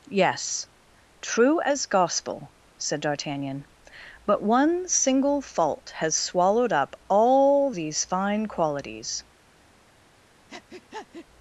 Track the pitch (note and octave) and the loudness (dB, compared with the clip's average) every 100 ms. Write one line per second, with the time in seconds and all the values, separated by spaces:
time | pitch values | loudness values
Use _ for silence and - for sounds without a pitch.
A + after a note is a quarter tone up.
0 | - G3 E3 B2+ - - - _ _ _ | -4 2 2 0 -6 -8 -10 _ _ _
1 | _ _ - - B3+ E4 - C#4+ - G3 | _ _ -4 2 4 4 0 -2 0 2
2 | E3+ - - - C#3+ _ _ _ - D3+ | 2 -2 -6 -10 -12 _ _ _ -6 -4
3 | D3+ C#3+ D#3 C#3 C#3 C#3 C#3+ _ - - | -4 -4 -6 -6 -6 -8 -12 _ -20 -20
4 | - - - G#3 G#3 A#3+ D4+ F4 F#4 - | -20 -10 -2 0 2 4 4 0 -2 0
5 | - C4 C#4 C#4+ - - D#3 - - - | 2 2 2 0 -2 -2 0 -2 -10 -6
6 | D#3+ - - F#3 F3+ A3 A#3+ D#3 C3 - | -4 -2 -2 2 2 2 2 0 0 -6
7 | _ G3 A#3 C4+ C#4 C#4+ C#4 F#3+ D#3 D3+ | _ 4 6 6 6 4 2 -2 -6 -6
8 | - F#3 G3+ G#3 G#3+ - D#3+ C#3+ A2 A2 | -4 -2 0 -2 -4 -2 -2 -2 -8 -12
9 | A#2 - - _ _ _ _ _ _ _ | -10 -10 -12 _ _ _ _ _ _ _
10 | _ _ _ _ _ E4+ _ F4+ _ G#4+ | _ _ _ _ _ -20 _ -20 _ -16
11 | - E4+ - - | -14 -18 -20 -20